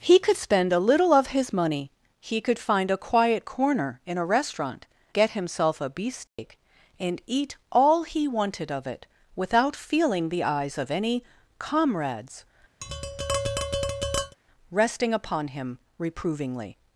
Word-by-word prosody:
He 355 +2 +10
could 400 0 +2
spend 185 - +2
a 175 +1 +3
little 310 - +6
of 270 -2 +7
his 265 -3 -1
money; 155 -6 -1 0.3
he 225 -1 -3
could 240 -1 +1
find 195 -6 +1
a 190 - +2
quiet 230 -1 +3
corner 250 - -1
in 175 0 -6
a 175 - -1
restaurant 260 +11 -1 0.3
get 215 +1 +4
himself 170 -6 -1
a 140 - -3
beefsteak, 215 - -9 0.4
and 175 -1 -4
eat 275 +3 -2 0.2
all 300 +7 +6
he 310 -1 -2
wanted 200 - -3
of 135 -1 -6
it, 125 - -9 0.3
without 235 +9 +2
feeling 285 - 0
the 175 0 -2
eyes 140 -1 -2
of 140 -2 -4
any 230 +9 -1 0.3
"comrades" 150 - -2 2.3
resting 225 +3 +2
upon 160 -8 -3
him 130 -3 -9 0.2
reprovingly. 150 - -5
195 Hz, 140 wpm, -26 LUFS, 155-255 Hz, 2.3 s, He